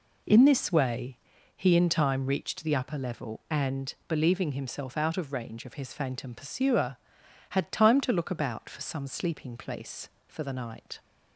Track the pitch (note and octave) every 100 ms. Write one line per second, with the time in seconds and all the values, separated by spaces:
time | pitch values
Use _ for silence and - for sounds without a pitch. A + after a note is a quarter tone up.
0 | _ _ - G#3+ C#4 C4 - E3+ B2+ A#2
1 | B2 - _ _ _ _ F#3 E3+ F3 E3+
2 | C#3 C3+ C3 C#3 - - D#3 C#3 - D3
3 | C3 A#2 A#2 A2 _ D3+ C3+ C3+ C3+ -
4 | _ D#3 D#3+ F#3 E3 C3+ C3 - C3 D#3
5 | D#3 D#3+ C#3+ C#3 A2+ A2+ B2+ - B2+ -
6 | C3+ B2+ C3 A#2 - - C4+ G#3+ B2+ C3
7 | _ _ - - _ F#3+ E3+ - G#3+ C4+
8 | C4 F#3 - D#3+ C#3 A2 - - - D3+
9 | C#3 - E3+ D#3+ C3 A#2 - B2 - -
10 | - _ _ - C3+ C3 A#2 A2+ _ -
11 | _ _ _